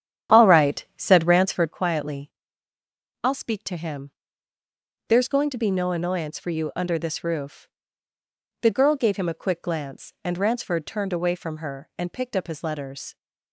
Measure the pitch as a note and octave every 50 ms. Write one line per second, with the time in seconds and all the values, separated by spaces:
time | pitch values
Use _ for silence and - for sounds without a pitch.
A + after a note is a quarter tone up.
0 | _ _ _ _ _ - G#3+ A3+ A3+ G3 F3 D#3 D3 C#3+ - - - _ _ -
1 | - - G3 E3+ D#3+ E3+ F3 F3+ F#3+ - - - E3+ D#3 _ - F#3 F3 E3 D#3
2 | - D3 C#3+ C#3 C#3+ _ _ _ _ _ _ _ _ _ _ _ _ _ _ _
3 | _ _ _ _ - B3+ C#4 - - - A3 G3 _ - F#3 D#3+ E3 E3 D3 C#3
4 | C#3 C#3 _ _ _ _ _ _ _ _ _ _ _ _ _ _ _ _ _ _
5 | _ _ A3 B3 B3 - - C#4 D4 D4 - A3 A#3 G3+ F#3+ F#3 F3+ F3+ F3+ E3
6 | E3+ F3+ F#3 F3+ D#3+ D3+ - - - F3 E3 D#3+ D#3+ D3+ - - F3+ F3 E3+ D#3+
7 | D#3+ D#3+ - - - E3+ E3 D3+ C#3 C#3+ - - - _ _ _ _ _ _ _
8 | _ _ _ _ _ _ _ _ _ _ _ _ - A3+ G3+ - C4+ D4 D4+ C4+
9 | - G#3+ G3 - F3+ E3+ D#3+ _ - G3 E3+ _ - F3+ E3 D#3 C#3+ C#3 C3+ -
10 | - - _ _ _ F3+ F3 F3 G3 G#3+ A#3+ A#3+ - - F3 E3 D3+ - - G#3+
11 | G3+ F#3+ F3 E3+ F3 F3 F3+ - - E3 D#3 D#3 D#3+ D3 C#3 C3+ D3+ _ _ -
12 | F3+ F3 - - C4 _ - F#3+ - - D#3+ - - D#3+ D#3 D3 C#3 C3+ C3+ -
13 | - - - _ _ _ _ _ _ _